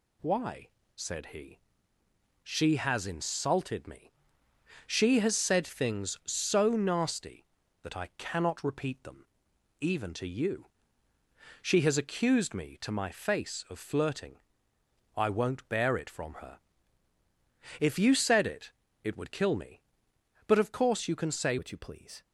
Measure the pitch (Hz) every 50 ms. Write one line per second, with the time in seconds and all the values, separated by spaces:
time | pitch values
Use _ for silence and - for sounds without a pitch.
0 | _ _ _ _ - 151 190 240 240 - - - - _ _ _ _ _ _ -
1 | - - 87 80 73 - - 78 69 60 - _ _ _ _ _ _ _ _ _
2 | _ _ _ _ _ _ _ _ _ - - - 156 156 156 127 101 139 127 117
3 | 90 98 85 78 - - - - - 139 160 185 - - 117 90 - 78 69 -
4 | _ - _ _ _ _ _ _ _ _ _ _ _ _ - - - - - -
5 | 214 233 262 233 202 220 214 - - - 190 180 156 - - - 135 117 107 101
6 | 98 92 - - _ - - - - - - 202 208 220 233 220 202 190 175 170
7 | 165 151 - - - 71 62 - _ _ _ _ _ _ _ _ _ 85 - 90
8 | 90 - _ - - - - 170 170 170 160 - - 143 139 - - 135 127 _
9 | _ - - - - _ _ _ _ _ _ _ _ _ _ _ 143 170 185 156
10 | 107 87 80 - 95 90 87 107 151 196 165 - - _ _ _ _ _ _ _
11 | _ _ _ _ _ _ _ _ - - - - - - - 180 139 151 139 147
12 | 143 - - - 233 247 262 240 190 - - 95 78 71 67 - - - 107 104
13 | 98 92 - - - - 208 160 107 - - - - - 90 - - - - 147
14 | 151 156 139 - - 69 67 _ _ _ _ _ _ _ _ _ _ _ _ _
15 | _ _ _ - 107 107 98 107 120 127 131 - _ _ 110 110 120 131 127 85
16 | 69 - - - 82 78 76 - 71 65 67 _ _ _ _ _ _ _ _ _
17 | _ _ _ _ _ _ _ _ _ _ _ _ - - - - 147 151 - -
18 | 196 240 269 - - - 233 214 - 95 76 - - - _ _ _ _ _ _
19 | - 107 - 92 92 - - - 196 196 151 95 69 64 - _ _ _ _ _
20 | _ _ _ _ _ _ _ _ _ - 214 208 214 - - - 254 247 220 -
21 | - - 165 - 170 160 147 - - 139 123 131 - - 104 92 - - 80 76
22 | - - - - _ _